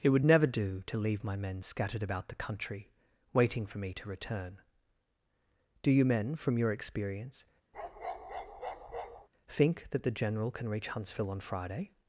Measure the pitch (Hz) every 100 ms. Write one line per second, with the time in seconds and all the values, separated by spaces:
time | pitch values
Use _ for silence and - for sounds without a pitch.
0 | 139 135 147 160 151 117 98 95 - 113
1 | 107 104 101 98 98 95 - - 101 107
2 | 101 92 - - - 104 - 101 - _
3 | _ _ _ 127 120 123 104 104 98 92
4 | 104 95 - 107 90 98 _ _ _ _
5 | _ _ _ _ _ _ _ _ - 135
6 | 131 113 107 156 - 117 113 104 - -
7 | 101 98 127 - - _ _ - - -
8 | - - - - - - - - - -
9 | - - - _ _ - 147 170 - 135
10 | 127 110 107 107 113 - 117 107 - 120
11 | 98 - 98 98 - 95 90 104 208 _